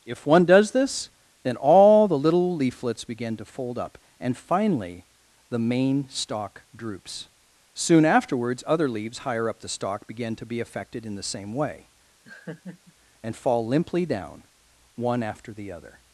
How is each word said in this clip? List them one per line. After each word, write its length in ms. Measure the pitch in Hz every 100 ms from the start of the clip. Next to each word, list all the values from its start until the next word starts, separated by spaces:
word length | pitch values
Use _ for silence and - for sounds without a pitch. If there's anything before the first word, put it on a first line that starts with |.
If 200 | - 120
one 200 | 147 165
does 260 | 170 190 214
this 380 | 262 269 - - _ _ _
then 140 | - -
all 500 | 135 180 202 214 208
the 100 | 143
little 380 | 156 175 180
leaflets 480 | 170 131 - 123 113
begin 320 | - 113 117
to 80 | 107
fold 360 | 107 - 123 120
up, 180 | 87 - _ _
and 180 | 123 123
finally 720 | - 180 214 147 90 90 _ _ _ _ _
the 80 | 120
main 480 | 113 123 131 135 131
stalk 560 | - - 110 101 - _
droops; 540 | 107 113 92 - - - _ _ _ _
soon 320 | - - 165
afterwards 580 | 156 226 - 131 120 127
other 240 | - 160 143
leaves 300 | 110 110 117
higher 280 | 135 113 113
up 120 | 104
the 100 | 95
stalk 380 | - 101 101 -
begin 280 | 110 117
to 100 | 110
be 140 | 117 117
affected 460 | 113 107 98 123
in 80 | 110
the 100 | 101
same 300 | - - 98
way, 340 | 120 139 76 _ _ _ _ - - - 151 180 165 _ _ _ _
and 120 | 113
fall 300 | 110 139 120
limply 400 | 113 143 175 175
down 380 | 175 110 76 78 _ _ _ _ _
one 280 | - 120 120
after 320 | 110 104 -
the 160 | 104 101
other. 300 | 85 - - _